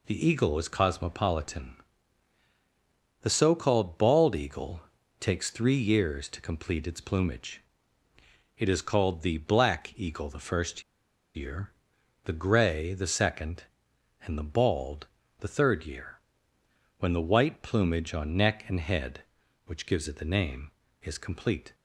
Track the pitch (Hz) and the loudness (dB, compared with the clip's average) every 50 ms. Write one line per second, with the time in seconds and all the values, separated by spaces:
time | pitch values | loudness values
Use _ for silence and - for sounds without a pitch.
0 | _ - 107 90 - 165 165 131 120 82 73 80 80 - - - 95 92 85 - | _ -6 -4 2 2 2 4 4 2 2 2 -2 -4 -4 2 2 2 2 2 -2
1 | 85 85 - - 107 95 85 78 76 - - 76 67 62 - - _ _ _ _ | -6 -8 -2 -2 0 0 0 0 -4 -6 -10 -10 -12 -12 -16 -20 _ _ _ _
2 | _ _ _ _ _ _ _ _ _ _ _ _ _ _ _ _ _ _ _ _ | _ _ _ _ _ _ _ _ _ _ _ _ _ _ _ _ _ _ _ _
3 | _ _ _ _ - 110 - - 151 156 170 165 - 139 123 113 104 87 82 _ | _ _ _ _ -2 -2 2 4 6 4 4 4 2 4 4 4 2 0 0 _
4 | 107 117 139 160 165 147 92 76 71 69 - - 67 - 87 80 - _ _ _ | 4 6 6 6 6 4 2 -2 -6 -6 -8 -8 -8 -8 -8 -12 -14 _ _ _
5 | _ _ _ _ - 98 92 - - - - - 113 127 139 139 113 101 110 107 | _ _ _ _ -2 -2 0 0 -4 -10 -6 0 2 2 2 2 2 4 4 4
6 | 95 78 71 71 71 - - - - - 82 78 - - 87 80 78 87 80 - | 4 2 -2 -6 -8 -12 -14 -10 -6 -6 -6 -6 -4 -4 -4 -2 -2 -6 -8 -8
7 | - - 101 95 92 85 62 - - - - - _ _ _ _ _ _ _ _ | -6 -2 0 0 0 0 -2 -6 -12 -14 -16 -16 _ _ _ _ _ _ _ _
8 | _ _ _ _ _ _ _ _ _ _ _ - 113 95 92 - - - - 104 | _ _ _ _ _ _ _ _ _ _ _ -2 2 2 2 0 0 0 2 4
9 | 98 95 90 82 80 92 80 80 78 - 104 113 127 110 90 85 - - - - | 4 2 0 -2 -4 -2 -2 -2 0 2 4 4 6 4 2 -2 -8 -16 -10 -8
10 | 101 85 78 - 76 73 - 80 - - 90 85 85 - - - - _ _ _ | -8 -6 -6 -6 -10 -8 -10 -12 -8 -2 -2 -2 -2 -2 -6 -14 -18 _ _ _
11 | _ _ _ _ _ _ _ 80 69 64 71 90 104 - _ _ _ _ _ _ | _ _ _ _ _ _ _ -10 -8 -8 -8 -8 -10 -10 _ _ _ _ _ _
12 | _ _ _ _ _ - 85 80 85 95 107 117 113 92 78 78 78 87 98 92 | _ _ _ _ _ -6 -6 -2 2 4 4 6 6 4 2 -2 -4 -6 -4 -4
13 | 95 85 - - 107 90 - - 78 80 87 - - _ _ _ _ _ _ _ | -4 -4 0 2 2 0 0 -2 -8 -8 -8 -10 -14 _ _ _ _ _ _ _
14 | _ _ _ _ - - 80 76 76 76 - 117 123 120 82 69 65 67 73 73 | _ _ _ _ -8 -6 -6 -6 -6 0 2 4 4 4 2 0 -4 -8 -10 -12
15 | - _ _ _ _ _ _ _ - - - - 147 135 104 76 - 78 67 67 | -14 _ _ _ _ _ _ _ -10 -6 0 2 2 4 2 0 -4 -10 -12 -12
16 | - - - _ _ _ _ _ _ _ _ _ _ _ _ _ _ _ _ _ | -14 -16 -20 _ _ _ _ _ _ _ _ _ _ _ _ _ _ _ _ _
17 | - 90 85 85 82 82 101 117 135 160 - - - - - 110 95 85 82 85 | 0 0 2 0 2 4 4 4 4 2 -2 -8 -8 -2 0 2 2 2 2 0
18 | 82 - - 80 76 76 82 95 104 107 107 - - - 95 90 80 78 98 78 | -2 -4 -6 -4 -4 -2 2 4 4 2 2 0 -6 -4 -4 -4 0 0 -2 -2
19 | 67 64 - - - _ _ _ _ _ _ _ _ - 82 - - - 98 82 | -2 -6 -12 -14 -20 _ _ _ _ _ _ _ _ -14 -12 -12 -2 -2 -2 -2
20 | - 78 71 - 78 80 90 101 92 76 67 65 71 73 _ _ _ _ _ _ | -2 -6 -10 -8 -4 0 0 0 0 -2 -6 -10 -14 -16 _ _ _ _ _ _
21 | - - 78 - - - 90 - - 123 98 - - - _ _ | -10 -10 -10 -8 -8 -8 -8 -4 -2 -2 -2 -2 -6 -16 _ _